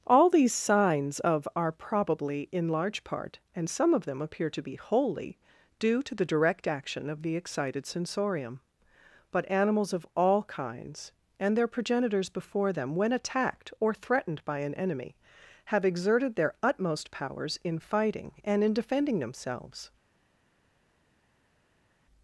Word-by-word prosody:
All 295 +9 +9
these 285 -10 +7
signs 160 -12 +3
of 155 -4 +2
are 165 -1 0
probably 155 -7 -2
in 170 -3 -1
large 190 +7 -1
part, - - -7 0.2
and 170 -4 -3
some 335 - +4
of 290 - +2
them 140 0 -5
appear 155 +1 -3
to 155 +1 -6
be 135 -1 -10
wholly, 235 +7 -1 0.4
due 230 +3 +3
to 265 - -8
the 195 - +1
direct 165 +2 +2
action 150 -2 -4
of 155 0 -7
the 165 0 -2
excited 140 -5 -4
sensorium. 175 - -3 0.7
But 180 0 -1
animals 200 0 +3
of 180 -3 -3
all 190 +4 +5
kinds, 135 0 -9 0.3
and 200 +3 +2
their 235 0 +4
progenitors 240 -5 0
before 200 +1 -1
them, 150 -2 -4
when 210 +5 +2
attacked 255 +1 -1
or 220 0 +3
threatened 210 - -1
by 145 -2 -3
an 145 0 -4
enemy, 165 -9 -4 0.5
have 205 -2 +1
exerted 215 +8 +2
their - - +2
utmost 175 - 0
powers 145 +2 -5
in 170 -3 -3
fighting 210 +5 -2
and 205 0 +2
in 215 - +4
defending 260 +2 +1
themselves. 125 -2 -8
185 Hz, 145 wpm, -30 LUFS, 155-215 Hz, 0.7 s, All